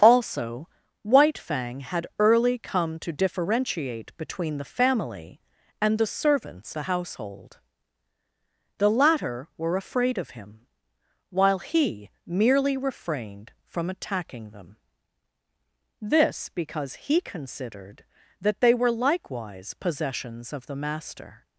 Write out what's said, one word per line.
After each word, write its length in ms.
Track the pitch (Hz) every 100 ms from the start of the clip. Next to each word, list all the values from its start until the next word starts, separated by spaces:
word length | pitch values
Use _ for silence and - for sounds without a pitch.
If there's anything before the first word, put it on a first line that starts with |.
Also 640 | 220 247 - - 117 120 165 _ _ _
White 340 | 202 262 302 -
Fang 440 | - 139 123 127
had 260 | 131 175 165 -
early 400 | 208 233 247 247
come 400 | - 190 165 160
to 120 | -
differentiate 1040 | 151 190 - 175 233 262 - 135 113 - -
between 400 | 160 - 160 147
the 80 |
family 720 | 139 - 254 247 135 95 80 - _ _ _ _
and 200 | 214 220
the 80 | 220
servants 680 | - 302 285 - 85 -
the 180 | 151 143
household. 720 | 180 175 - 104 98 107 - _ _ _ _ _ _ _ _ _ _ _ _
The 100 | 208
latter 600 | 226 294 320 151 120 151 -
were 200 | 165 185
afraid 400 | - 254 247 233
of 140 | 147
him, 300 | 117 101 110 _ _ _ _ _ _ _
while 300 | 185 196 190
he 500 | - 330 254 104 104 _ -
merely 500 | 180 226 277 277 269
refrained 760 | 269 - - 143 107 101 104 _
from 280 | _ 175 170
attacking 600 | 185 - 190 - 120 107
them. 260 | 104 90 107 _ _ _ _ _ _ _ _ _ _ _ _
This 480 | 208 311 170 - -
because 420 | - 156 156 139
he 260 | - - 320
considered 840 | - 180 135 - 123 101 98 104 _ _ _ _
that 200 | 202 208
they 140 | 240
were 160 | 240 240
likewise 840 | 226 254 349 - 123 110 95 101
possessions 760 | - 185 147 147 131 123 117 117
of 140 | 143
the 120 | - 139
master. 680 | 147 156 - - - 110 _